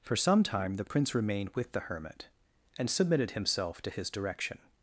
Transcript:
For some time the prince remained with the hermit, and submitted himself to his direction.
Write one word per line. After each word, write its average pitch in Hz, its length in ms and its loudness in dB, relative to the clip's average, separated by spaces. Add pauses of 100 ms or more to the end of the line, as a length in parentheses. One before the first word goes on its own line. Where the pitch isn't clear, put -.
For - 140 0
some 202 280 6
time 95 320 0
the 101 100 -4
prince 143 280 0
remained 104 420 0
with 123 160 -2
the - 100 -2
hermit, 78 460 -8 (500)
and 127 120 -2
submitted 165 420 2
himself 92 520 -2
to 101 60 -4
his 92 200 -6
direction. - 500 -6 (240)